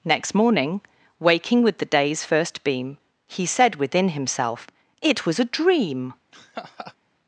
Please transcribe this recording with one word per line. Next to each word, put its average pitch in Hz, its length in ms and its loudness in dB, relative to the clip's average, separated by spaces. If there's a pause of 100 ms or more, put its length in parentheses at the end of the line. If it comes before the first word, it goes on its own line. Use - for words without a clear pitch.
Next 151 300 -2
morning, 196 480 2 (380)
waking 170 420 4
with 220 160 2
the - 80 -4
day's 147 400 0
first - 380 -2
beam, 131 340 -4 (300)
He - 160 -6
said 208 320 2
within 180 320 0
himself, 131 580 -4 (360)
"It - 240 0
was 165 120 0
a 247 60 2
dream!" 202 680 -2 (1120)